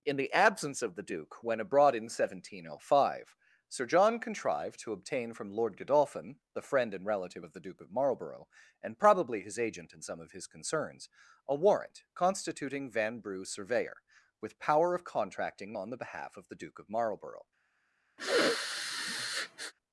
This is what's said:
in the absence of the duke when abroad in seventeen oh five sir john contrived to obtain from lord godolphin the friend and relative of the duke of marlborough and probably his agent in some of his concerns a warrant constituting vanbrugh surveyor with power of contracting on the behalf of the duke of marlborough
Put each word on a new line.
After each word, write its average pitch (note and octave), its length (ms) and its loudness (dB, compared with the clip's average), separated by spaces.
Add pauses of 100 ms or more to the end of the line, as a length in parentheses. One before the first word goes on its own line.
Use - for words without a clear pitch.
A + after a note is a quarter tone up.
in C#3 140 -2
the C3+ 160 -2
absence F3+ 480 4
of G2 140 -4
the G2+ 80 -8
duke E2+ 420 -10
when A2+ 160 0
abroad C3+ 340 6
in A2+ 160 -6
seventeen F#2+ 600 -4
oh D2 100 -12
five F#2 560 4 (320)
sir - 180 -6
john G#3 360 6
contrived G#2 580 -4
to A2+ 140 -6
obtain A#2 400 -4
from G#2+ 180 -10
lord A2 240 0
godolphin A#2+ 640 0 (140)
the G#2+ 80 -6
friend A#2+ 340 0
and F2+ 100 -10
relative F#2 400 -4
of E2+ 120 -16
the F2+ 80 -12
duke F2+ 180 -14
of E2 100 -18
marlborough F#2 560 -2 (360)
and A2 160 -10
probably F3+ 420 6
his G2 180 -8
agent F2+ 360 -4
in D#2+ 80 -18
some F2 180 -8
of D#2+ 120 -16
his F#2 160 -14
concerns E2+ 600 -6 (400)
a C3+ 60 2
warrant E3 500 2 (100)
constituting C#3 760 -2
vanbrugh G#2+ 540 -2
surveyor G2+ 560 -2 (400)
with - 160 -10
power E3 360 4
of F3 100 -4
contracting G2+ 760 -4
on G#2 160 -6
the B2 60 -10
behalf - 380 -10
of F#2+ 120 -18
the G#2+ 80 -14
duke D#2 240 -14
of D2+ 100 -20
marlborough G2 560 -4 (2500)